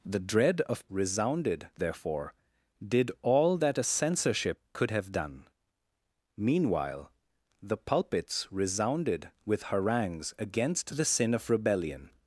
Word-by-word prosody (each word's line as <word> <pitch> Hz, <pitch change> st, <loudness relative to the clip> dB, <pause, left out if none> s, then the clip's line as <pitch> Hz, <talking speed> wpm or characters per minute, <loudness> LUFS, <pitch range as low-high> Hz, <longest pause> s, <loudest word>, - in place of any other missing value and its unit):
The 100 Hz, +1 st, -2 dB
dread 110 Hz, -, +3 dB
of 120 Hz, -5 st, -4 dB
resounded 105 Hz, -, -1 dB
therefore -, -, -4 dB, 0.5 s
did 125 Hz, +2 st, +2 dB
all 150 Hz, +9 st, +5 dB
that 150 Hz, -5 st, +1 dB
a 130 Hz, -, +2 dB
censorship 155 Hz, +7 st, +2 dB
could 120 Hz, -, 0 dB
have 105 Hz, -3 st, -2 dB
done. 75 Hz, -8 st, -5 dB, 0.9 s
Meanwhile, 140 Hz, -, 0 dB, 0.5 s
the -, -, -2 dB
pulpits -, -, -1 dB
resounded 105 Hz, -, -1 dB
with 105 Hz, 0 st, -1 dB
harangues 100 Hz, -6 st, -1 dB
against 115 Hz, -, -2 dB
the 155 Hz, -, +2 dB
sin 120 Hz, -5 st, +4 dB
of 115 Hz, 0 st, -3 dB
rebellion. 90 Hz, -, 0 dB
110 Hz, 115 wpm, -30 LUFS, 95-140 Hz, 0.9 s, all